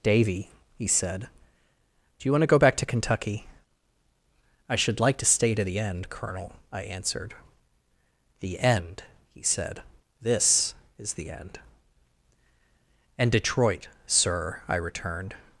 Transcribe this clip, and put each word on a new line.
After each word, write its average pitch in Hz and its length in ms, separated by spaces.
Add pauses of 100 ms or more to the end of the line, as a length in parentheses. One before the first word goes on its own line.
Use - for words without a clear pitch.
"Davy," 107 460 (240)
he 113 140
said, 95 420 (880)
"do - 80
you 135 40
want 147 100
to 160 60
go 151 120
back 135 180
to - 80
Kentucky?" 110 640 (1200)
"I 123 80
should 107 240
like 135 180
to - 80
stay - 280
to 104 100
the 95 160
end, 95 300
Colonel," - 460 (160)
I 95 120
answered. - 500 (1040)
"The 92 200
end?" 98 440 (260)
he - 140
said. - 400 (380)
"This - 520 (240)
is - 160
the 80 160
end." - 300 (1600)
"And 120 140
Detroit, 113 560 (200)
sir?" 87 600
I - 80
returned. 87 600 (240)